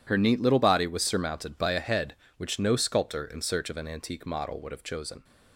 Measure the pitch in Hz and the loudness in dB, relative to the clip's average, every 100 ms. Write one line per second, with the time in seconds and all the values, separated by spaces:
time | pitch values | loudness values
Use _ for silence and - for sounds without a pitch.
0 | - 101 107 120 127 131 110 90 87 85 | 0 4 4 4 4 6 6 4 2 -2
1 | - 98 82 78 78 76 87 90 95 110 | 0 0 -2 -4 -10 -2 0 0 0 -2
2 | - - _ _ 95 - 101 123 - 110 | -2 -10 _ _ -6 0 2 2 2 2
3 | - 76 76 80 - 87 - 80 78 80 | 0 -6 -6 -6 -2 -2 -2 -8 -8 -10
4 | - 85 - 78 71 69 73 69 - 80 | -8 -8 -6 -6 -6 -8 -10 -12 -8 -8
5 | 76 - _ _ _ | -8 -14 _ _ _